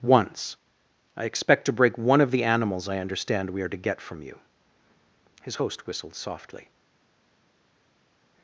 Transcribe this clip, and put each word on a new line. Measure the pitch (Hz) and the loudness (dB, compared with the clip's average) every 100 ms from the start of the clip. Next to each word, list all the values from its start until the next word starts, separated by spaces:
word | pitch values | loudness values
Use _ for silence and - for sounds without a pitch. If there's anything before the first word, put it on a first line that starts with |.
"Once. | 123 127 90 - - - _ _ _ _ _ | 8 6 6 -6 -12 -14 _ _ _ _ _
I | - | -8
expect | 110 - - 139 | -6 -4 2 4
to | - | 2
break | 117 123 | 4 2
one | 117 113 143 | 4 4 4
of | 135 | 4
the | 127 | 2
animals | 113 117 110 92 92 | 2 2 0 -2 -4
I | 98 | -4
understand | 95 95 - 107 95 | -4 -6 -2 -2 -2
we | 95 | -4
are | 92 | -4
to | 92 | -4
get | 101 95 | -4 -4
from | - 82 | -8 -14
you." | 69 62 _ _ _ _ _ _ _ _ _ _ | -14 -18 _ _ _ _ _ _ _ _ _ _
His | - | -12
host | - 120 - - | -6 -6 -6 -10
whistled | 90 80 | -10 -12
softly. | - - 85 - - - _ _ _ _ _ _ _ _ _ _ _ _ _ _ _ _ _ | -12 -10 -10 -12 -18 -20 _ _ _ _ _ _ _ _ _ _ _ _ _ _ _ _ _